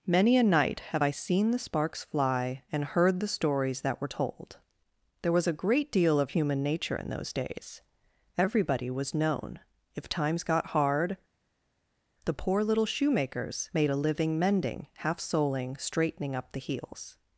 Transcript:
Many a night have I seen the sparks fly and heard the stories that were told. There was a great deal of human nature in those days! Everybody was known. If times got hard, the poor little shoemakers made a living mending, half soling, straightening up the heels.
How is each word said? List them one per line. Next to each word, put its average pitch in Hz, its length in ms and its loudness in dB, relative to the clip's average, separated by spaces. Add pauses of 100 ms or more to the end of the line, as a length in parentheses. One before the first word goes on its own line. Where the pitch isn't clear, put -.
Many 196 300 4
a 254 80 6
night 175 360 4
have - 240 -2
I 143 100 4
seen 202 400 0
the 247 80 0
sparks - 460 -4
fly 131 680 0
and 147 140 -2
heard 180 340 2
the 208 80 -2
stories 139 540 0
that 135 200 -2
were 135 80 -4
told. - 520 -6 (640)
There 170 100 2
was 175 140 4
a 165 80 2
great 262 360 0
deal 160 300 4
of 139 120 0
human 143 340 2
nature 147 320 -2
in - 140 -6
those - 220 -6
days! - 500 -8 (540)
Everybody 170 540 0
was 135 240 -4
known. 156 460 -2 (340)
If - 160 -10
times 165 320 -2
got 160 260 -2
hard, 151 500 0 (1080)
the 160 80 0
poor 196 320 0
little 220 200 2
shoemakers 196 840 -2
made 151 180 2
a 139 60 2
living 156 420 0
mending, 175 580 0
half 165 260 -4
soling, 135 560 -2
straightening 147 580 -2
up - 160 -8
the - 80 -8
heels. - 580 -8 (200)